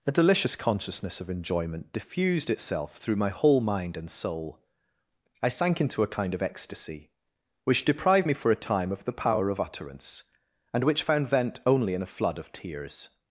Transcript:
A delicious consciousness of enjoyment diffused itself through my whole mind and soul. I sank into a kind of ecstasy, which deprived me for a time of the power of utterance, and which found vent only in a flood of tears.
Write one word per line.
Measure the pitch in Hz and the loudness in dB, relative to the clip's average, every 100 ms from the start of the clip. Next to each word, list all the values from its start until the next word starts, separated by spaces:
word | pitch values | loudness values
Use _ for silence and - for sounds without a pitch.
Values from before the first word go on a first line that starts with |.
| - | 2
A | |
delicious | 139 170 185 123 | 4 6 4 2
consciousness | - - 101 - - 92 - | 0 0 0 -2 -4 -4 -6
of | 90 | -6
enjoyment | 90 85 87 85 82 - | -6 -2 -2 -2 -6 -8
diffused | 110 - - 185 175 139 | -10 -6 -2 0 0 0
itself | - - 82 73 - | 0 0 0 -4 -6
through | - 101 | -2 0
my | 101 | 0
whole | 92 151 135 | 4 6 6
mind | 110 101 87 | 4 -2 -4
and | 82 85 | -6 -2
soul. | - 98 82 80 - _ _ _ _ _ _ _ _ | -2 0 -4 -8 -12 _ _ _ _ _ _ _ _
I | 123 | 0
sank | - 180 170 | 2 2 0
into | 143 - | 0 0
a | 104 | 0
kind | - 95 | 0 -2
of | 90 | -2
ecstasy, | 92 - - 95 - 78 - _ _ _ _ _ - | -4 -4 -4 -6 -8 -10 -16 _ _ _ _ _ 0
which | 123 | 2
deprived | - 147 185 190 | 2 2 4 4
me | 170 | 2
for | 135 117 | 0 2
a | 107 | 2
time | - 101 90 | 2 0 0
of | 95 | -4
the | - | -6
power | - 123 110 98 | -2 0 2 0
of | 98 | -2
utterance, | 90 - 71 69 - - - _ _ _ _ | -4 -6 -10 -10 -8 -8 -10 _ _ _ _
and | 120 | 0
which | 131 147 | 2 2
found | - 151 131 | 2 0 2
vent | 135 123 - | 2 0 0
only | 127 135 104 | 2 4 2
in | 90 | -2
a | 95 | -4
flood | - 101 78 | -2 -2 -2
of | - | -10
tears. | - 92 73 69 - - _ _ | -10 -8 -10 -8 -10 -10 _ _